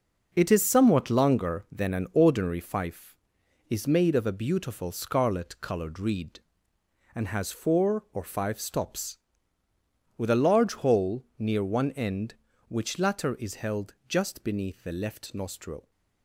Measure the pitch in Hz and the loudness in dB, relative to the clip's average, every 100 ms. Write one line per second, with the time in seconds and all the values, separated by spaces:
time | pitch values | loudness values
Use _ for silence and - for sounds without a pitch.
0 | _ _ _ - 175 208 - 254 254 147 | _ _ _ 0 4 4 6 6 8 6
1 | - 120 139 123 90 85 - 101 98 92 | 4 2 4 4 0 -6 -8 -4 -2 -2
2 | 92 - 165 123 90 87 - 104 87 - | 0 4 6 4 -2 -4 -4 -6 -6 -10
3 | - _ _ _ _ _ _ 110 - 165 | -20 _ _ _ _ _ _ -4 2 4
4 | 175 139 110 98 113 185 135 - 90 - | 4 2 0 -4 -2 -2 -4 -8 -10 -8
5 | - 135 123 92 - - - 90 82 85 | -2 0 2 0 -6 -14 -8 -6 -6 -4
6 | 107 101 82 - _ _ _ _ _ _ | -4 -2 -6 -14 _ _ _ _ _ _
7 | _ 117 101 104 95 - 160 170 196 214 | _ -8 -4 -4 -6 -6 0 2 2 -2
8 | _ 101 - - 101 107 - - 98 - | _ -10 -8 -4 -4 -6 -6 -6 -6 -10
9 | - - _ _ _ _ _ _ _ _ | -12 -14 _ _ _ _ _ _ _ _
10 | _ - 113 117 151 214 233 - 139 110 | _ -6 0 4 4 4 2 0 2 4
11 | 92 120 _ _ 110 107 98 113 139 135 | 2 -4 _ _ -2 0 0 -2 -2 -4
12 | 107 95 110 - _ _ _ 113 - - | -4 -4 -8 -12 _ _ _ -6 -4 -2
13 | 190 196 143 113 107 - 110 104 98 _ | -2 0 -4 -4 -8 -6 -4 -4 -6 _
14 | _ 175 190 - 117 101 95 - 90 87 | _ -2 -2 -6 -6 -4 -6 -8 -8 -6
15 | 104 - - 98 92 - - 76 _ _ | -6 -8 -12 -10 -10 -10 -12 -14 _ _
16 | _ _ | _ _